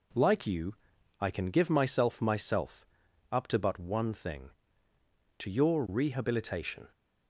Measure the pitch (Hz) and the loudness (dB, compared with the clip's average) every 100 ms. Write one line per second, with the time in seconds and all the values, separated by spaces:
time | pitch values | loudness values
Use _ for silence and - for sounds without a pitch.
0 | _ 120 151 214 107 85 85 - _ _ | _ 2 2 2 0 -2 -4 -8 _ _
1 | _ _ 98 - 92 160 170 151 131 - | _ _ -4 -2 0 2 4 2 2 2
2 | 120 - 110 107 - 101 73 - _ _ | 2 2 0 0 0 0 0 -10 _ _
3 | _ _ _ 127 - 113 98 - 87 107 | _ _ _ -4 0 0 0 -2 -4 -2
4 | 113 107 - 71 65 _ _ _ _ _ | -2 -4 -8 -8 -12 _ _ _ _ _
5 | _ _ _ _ - 101 156 165 107 101 | _ _ _ _ -6 2 2 2 0 0
6 | 147 127 117 117 - 90 - - 57 _ | -2 -2 -2 -2 -2 -6 -6 -10 -16 _
7 | _ _ | _ _